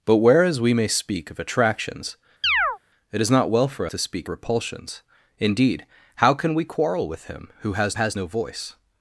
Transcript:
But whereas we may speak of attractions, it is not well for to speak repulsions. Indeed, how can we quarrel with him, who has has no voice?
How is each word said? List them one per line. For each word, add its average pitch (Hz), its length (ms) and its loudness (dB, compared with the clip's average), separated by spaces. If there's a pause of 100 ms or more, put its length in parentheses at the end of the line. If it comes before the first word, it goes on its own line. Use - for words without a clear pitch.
But 110 120 6
whereas 139 420 6
we 120 140 2
may 113 140 0
speak - 440 -4
of - 80 -12
attractions, - 760 -2 (960)
it 107 80 -2
is 107 100 0
not 127 200 4
well 120 180 2
for 110 200 -6
to 95 100 -8
speak - 320 -6
repulsions. - 760 -6 (360)
Indeed, 107 480 2 (300)
how 127 180 6
can 156 200 -2
we 160 100 0
quarrel 160 440 -2
with 80 180 -10
him, - 240 -14 (100)
who 107 140 -2
has 101 240 -2
has 110 220 -2
no 95 120 -4
voice? - 480 -8 (260)